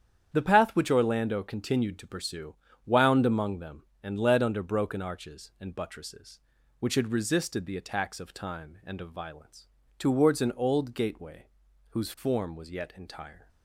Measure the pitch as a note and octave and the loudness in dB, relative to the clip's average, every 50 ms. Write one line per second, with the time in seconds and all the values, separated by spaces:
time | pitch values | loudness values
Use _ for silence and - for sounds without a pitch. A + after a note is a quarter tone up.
0 | _ _ _ _ _ _ - D3+ - F#3 G3+ G#3+ A3+ A3 - E3+ D3+ - C#3+ B2 | _ _ _ _ _ _ -2 -2 4 8 8 8 8 6 2 0 2 4 4 4
1 | A#2 A2+ A2+ A2+ A2+ A2 G#2+ G2+ F#2+ - - G#2+ G2+ - C3+ B2+ A#2 G#2 F2+ - | 6 4 2 2 0 0 -2 -2 -4 -6 -8 -8 -2 0 2 2 2 0 -2 -8
2 | - - - F#2 - - - E2 D2+ D2+ - _ _ _ - _ _ G#2 A#2 B2 | -14 -12 -12 -10 -8 -8 -10 -10 -12 -12 -16 _ _ _ -20 _ _ 4 6 6
3 | C3 C3+ C3+ C3 B2 A#2+ A2+ G#2+ G#2+ G2+ G2 F2 E2 D#2 D2 D2 _ _ _ _ | 8 8 6 6 6 4 4 2 0 -2 -4 -6 -10 -14 -14 -18 _ _ _ _
4 | - G2+ G2+ G2+ A2+ A#2+ B2 B2 B2 A#2 G#2 G#2 F#2 F2 G#2+ G#2+ G#2 G2 - G2 | -8 -6 -4 0 4 4 4 4 4 0 0 -4 -4 -2 -2 -2 -2 -2 -4 -8
5 | F#2 F2+ F2 - - - D2 - - - _ _ F#2+ F#2+ E2+ - F2 - - - | -6 -8 -10 -10 -14 -18 -18 -18 -20 -20 _ _ -14 -10 -8 -8 -10 -10 -10 -16
6 | D#2 - - - - - - _ _ _ _ _ _ _ _ _ - B2 - C3+ | -16 -16 -16 -18 -20 -20 -20 _ _ _ _ _ _ _ _ _ -4 0 2 0
7 | A#2+ A2 A#2 A#2 G#2+ G#2 D3+ E3+ E3 - - A2+ F2+ F2+ G2 F2+ - - - G2+ | 0 2 0 -2 0 2 0 0 0 -2 -6 -6 -6 -6 -8 -10 -8 -4 -4 -4
8 | F#2+ - - - F2+ - - - G#2 F#2 F2 E2 D#2+ D2+ E2 F#2 _ - F#2+ F2+ | -4 -4 -6 -14 -16 -16 -12 -10 -8 -8 -8 -10 -12 -16 -20 -18 _ -12 -10 -10
9 | F2+ E2 E2 F2 E2 E2 D2+ D2+ D2+ _ _ - _ _ _ _ _ _ _ _ | -12 -12 -10 -10 -10 -10 -12 -18 -20 _ _ -20 _ _ _ _ _ _ _ _
10 | - C#3+ B2+ C3 D3 D#3 D3 - C3 A#2 - - B2 B2+ C#3 D3 C#3+ B2 A#2+ - | -2 0 2 4 4 4 4 2 -2 -2 -2 -2 -2 0 0 0 -2 -4 -4 -4
11 | A#2 G#2+ - - E2+ D#2+ - - - _ _ _ _ _ _ _ _ _ _ A2+ | -4 -4 -4 -8 -16 -16 -16 -20 -20 _ _ _ _ _ _ _ _ _ _ -4
12 | G#2+ - - - - C#3 B2+ A2+ G2 E2+ E2 D#2+ D#2+ E2 F2 F2+ F2 - - F#2+ | -4 -4 -8 -6 -4 -2 -2 0 -2 -4 -8 -12 -12 -10 -8 -8 -8 -8 -12 -18
13 | F2+ - - - D#2 D2 D#2 F2 - _ _ _ | -18 -16 -14 -14 -14 -16 -16 -20 -20 _ _ _